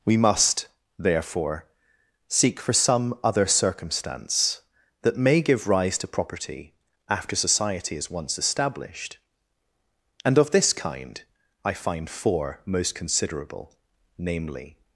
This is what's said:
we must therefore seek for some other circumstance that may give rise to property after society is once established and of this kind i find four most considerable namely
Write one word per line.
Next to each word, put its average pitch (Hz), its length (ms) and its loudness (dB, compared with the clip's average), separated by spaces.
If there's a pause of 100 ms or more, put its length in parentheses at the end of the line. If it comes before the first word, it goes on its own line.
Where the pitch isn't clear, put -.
we 110 120 4
must - 500 4 (300)
therefore 82 680 -2 (600)
seek - 320 2
for - 140 -2
some 120 500 2
other 101 220 4
circumstance - 1160 -2 (420)
that 117 140 2
may 131 240 4
give 135 260 2
rise 95 300 2
to - 100 -6
property - 680 -8 (360)
after 101 260 -4
society 95 600 -2
is 73 160 -8
once 87 280 -6
established - 800 -4 (1040)
and 135 140 6
of 147 100 6
this - 240 4
kind 65 480 -8 (420)
i 101 100 0
find 82 360 -4
four 76 560 -2
most 92 300 -2
considerable 78 800 -6 (420)
namely 80 600 -6 (160)